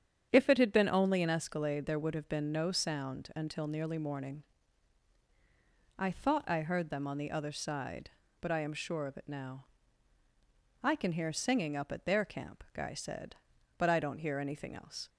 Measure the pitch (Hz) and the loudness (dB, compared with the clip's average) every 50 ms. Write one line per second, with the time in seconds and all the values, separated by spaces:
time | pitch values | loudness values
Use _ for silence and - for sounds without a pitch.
0 | _ _ _ _ _ _ - 262 - - 277 233 254 208 - 214 202 - - 190 | _ _ _ _ _ _ 6 8 8 8 8 8 6 6 6 4 4 6 4 4
1 | 190 190 190 185 170 165 165 165 - - - 156 151 147 147 147 139 147 156 151 | 4 4 4 4 4 4 2 0 0 -4 -4 -2 0 0 0 -2 -2 -2 -2 0
2 | 151 160 156 156 147 _ 156 151 147 147 151 156 160 180 190 - - 170 151 143 | 0 -2 -2 -2 -4 _ -2 -2 0 0 0 0 0 0 0 0 0 0 -2 -2
3 | 135 135 131 - - - - 156 156 151 - - 151 151 151 156 160 160 165 160 | -2 -4 -6 -8 -10 -8 -6 -4 -4 -4 -4 -4 -4 -2 -2 -2 -2 -2 -2 -2
4 | 156 147 143 139 135 135 139 151 - _ _ _ _ _ _ _ _ _ _ _ | -2 -2 -4 -4 -6 -6 -8 -10 -14 _ _ _ _ _ _ _ _ _ _ _
5 | _ _ _ _ _ _ _ _ _ _ _ _ _ _ _ _ _ _ _ - | _ _ _ _ _ _ _ _ _ _ _ _ _ _ _ _ _ _ _ -2
6 | 190 190 180 - - 269 302 294 - - 170 160 156 156 180 180 170 147 151 139 | -2 -2 -2 0 2 2 2 2 2 0 0 0 0 0 0 0 0 -2 -4 -4
7 | 143 139 143 143 147 147 - 160 147 147 143 - - - 147 139 131 - 85 - | -2 -2 -2 -2 -4 -2 -2 -4 -4 -4 -6 -6 -6 -4 -4 -4 -4 -6 -8 -10
8 | - - - _ _ _ _ _ - 170 165 160 151 147 151 - - - 175 156 | -10 -14 -20 _ _ _ _ _ -4 -2 0 0 0 -2 -4 -6 -6 -4 -4 -4
9 | 143 135 131 156 - - 147 139 135 131 131 135 135 _ _ _ _ _ _ _ | -4 -4 -6 -10 -10 -8 -8 -6 -6 -8 -10 -12 -14 _ _ _ _ _ _ _
10 | _ _ _ _ _ _ _ _ _ _ _ _ _ _ _ _ - 262 311 294 | _ _ _ _ _ _ _ _ _ _ _ _ _ _ _ _ 0 0 0 2
11 | - 185 160 170 165 160 156 - - - 262 247 170 147 147 143 143 - 139 - | 0 0 0 0 -2 -2 -2 -2 0 2 2 2 2 0 -2 -4 -4 -4 -6 -6
12 | _ 170 190 214 196 - - - - - - _ - - _ - - - - - | _ 2 2 2 2 -2 -6 -10 -10 -10 -14 _ -20 -12 _ -6 -6 -6 -6 -8
13 | - - - - - - - - _ _ _ _ _ _ _ _ 175 170 170 165 | -8 -8 -8 -8 -10 -12 -16 -20 _ _ _ _ _ _ _ _ 2 4 4 4
14 | 151 147 120 - 160 156 143 139 143 139 147 - - - - - - - - - | 2 -2 -4 -2 -2 -2 -2 0 -2 -4 -4 -6 -8 -10 -10 -12 -14 -12 -12 -12
15 | - - _ | -12 -12 _